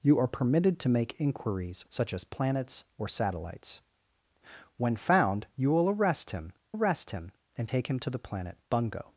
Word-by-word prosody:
You 150 0 +7
are 125 - +4
permitted 165 +9 +3
to 130 - 0
make 120 +2 +1
inquiries 95 - -3
such - - -2
as 95 +1 -4
planets 135 -1 -1
or - - -4
satellites. - - -2 1.0
When 120 -1 +1
found, 110 - +4
you 135 +2 +2
will 170 +3 +5
arrest 200 -6 +2
him 90 -1 -8 0.2
arrest 210 -7 0
him 95 -3 -9 0.3
and 115 -2 -3
take 125 +1 -1
him 130 -2 -1
to 145 - -3
the 130 - -4
planet 90 -7 -8
Bungo. 120 -3 -1
125 Hz, 170 wpm, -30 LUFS, 105-150 Hz, 1.0 s, You